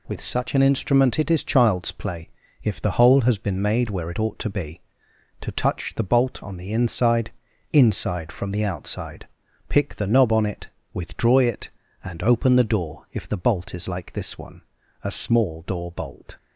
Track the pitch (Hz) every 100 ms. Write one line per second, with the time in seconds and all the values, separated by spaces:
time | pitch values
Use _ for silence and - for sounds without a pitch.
0 | - 107 - 123 123 135 135 135 - 135
1 | 135 - 143 165 - 139 120 92 - -
2 | 101 85 85 - _ _ 110 - 104 -
3 | 123 135 120 107 101 95 104 113 117 95
4 | 82 87 110 - 107 98 76 80 _ _
5 | _ _ _ _ - - 139 - - -
6 | 98 120 127 - - 92 92 113 120 -
7 | 120 117 113 - _ _ _ 151 120 -
8 | 101 90 80 - 101 101 107 85 - -
9 | 80 76 - _ _ _ - 143 - -
10 | 98 127 123 110 107 - - _ _ 92
11 | 85 - 117 131 123 - - _ _ _
12 | 92 82 92 120 131 127 113 107 80 78
13 | _ 98 - 92 123 92 - 90 95 90
14 | - 101 - - 73 90 _ _ _ _
15 | 101 - - 117 95 80 82 90 87 87
16 | 73 50 - - _